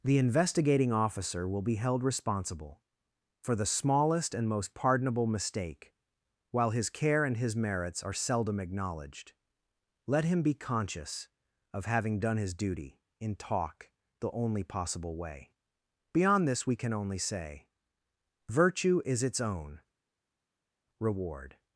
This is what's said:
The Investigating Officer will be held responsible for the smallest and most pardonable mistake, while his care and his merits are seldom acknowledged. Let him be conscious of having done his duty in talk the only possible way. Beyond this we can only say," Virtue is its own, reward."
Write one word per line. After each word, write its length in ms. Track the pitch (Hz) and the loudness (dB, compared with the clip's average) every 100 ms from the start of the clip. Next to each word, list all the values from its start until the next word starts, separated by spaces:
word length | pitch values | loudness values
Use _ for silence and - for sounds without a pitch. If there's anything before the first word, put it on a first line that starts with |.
The 140 | 123 139 | 4 4
Investigating 720 | 127 127 175 - 143 139 127 | 6 4 4 2 4 6 4
Officer 560 | 110 110 101 95 87 90 | 4 2 0 -4 -2 -2
will 140 | 98 | 0
be 140 | 98 | 0
held 260 | 107 127 127 | 0 0 0
responsible 800 | 131 127 - 98 92 80 76 71 _ _ _ _ _ _ | 0 -2 -2 -2 -4 -8 -12 -18 _ _ _ _ _ _
for 120 | - | -2
the 120 | 110 107 | 0 0
smallest 680 | - 139 139 156 165 160 | 0 2 4 4 2 -2
and 160 | 113 113 | -2 0
most 240 | 107 98 | 0 -4
pardonable 540 | - 131 127 131 120 117 | 0 2 4 2 0 0
mistake, 680 | 107 - 107 85 69 - _ _ _ _ _ _ | 0 -2 -4 -6 -8 -18 _ _ _ _ _ _
while 220 | 120 117 | 0 0
his 180 | 117 104 | 0 -2
care 340 | - 151 151 | -2 0 2
and 140 | 147 113 | 0 0
his 180 | 123 | -2
merits 460 | 110 107 95 87 - | 0 0 0 -2 -4
are 120 | 95 | -6
seldom 460 | 95 - 117 107 101 | -4 0 0 0 -2
acknowledged. 760 | 90 98 95 82 71 - - _ _ _ _ _ _ _ - | -4 -4 -4 -6 -10 -16 -20 _ _ _ _ _ _ _ -2
Let 180 | 147 | 0
him 160 | 160 180 | 2 2
be 140 | 151 | 2
conscious 720 | 135 - 117 98 85 73 - - _ _ _ _ | 0 -2 0 0 -6 -8 -12 -14 _ _ _ _
of 140 | 98 | -8
having 340 | 104 117 110 107 | 0 0 2 0
done 180 | 113 110 | 0 0
his 180 | 98 | -2
duty 440 | 85 104 82 69 _ _ _ | -2 -2 -2 -8 _ _ _
in 160 | 110 | -6
talk 560 | 101 - 101 80 - - _ _ _ | -6 -2 -2 -2 -8 -20 _ _ _
the 100 | 110 | -6
only 320 | 113 117 107 | -2 -2 -2
possible 520 | 92 98 87 87 85 | -2 -4 -4 -6 -6
way. 380 | 82 85 71 - _ _ _ _ _ _ | -6 -8 -10 -18 _ _ _ _ _ _
Beyond 340 | 160 190 202 156 | 2 6 6 4
this 180 | 123 | 2
we 100 | - | 0
can 180 | 120 120 | 0 0
only 260 | 107 101 95 | -2 -4 -4
say," 480 | - 98 78 71 _ _ _ _ _ _ _ _ - | -4 -4 -8 -12 _ _ _ _ _ _ _ _ -4
Virtue 520 | 117 180 - 185 180 | 4 4 4 2 2
is 160 | - 123 | 2 0
its 180 | 127 - | 0 0
own, 420 | 113 92 73 71 _ _ _ _ _ _ _ _ _ _ _ _ | -2 -4 -8 -14 _ _ _ _ _ _ _ _ _ _ _ _
reward." 580 | 110 95 90 69 67 - _ | -4 -2 -6 -8 -14 -20 _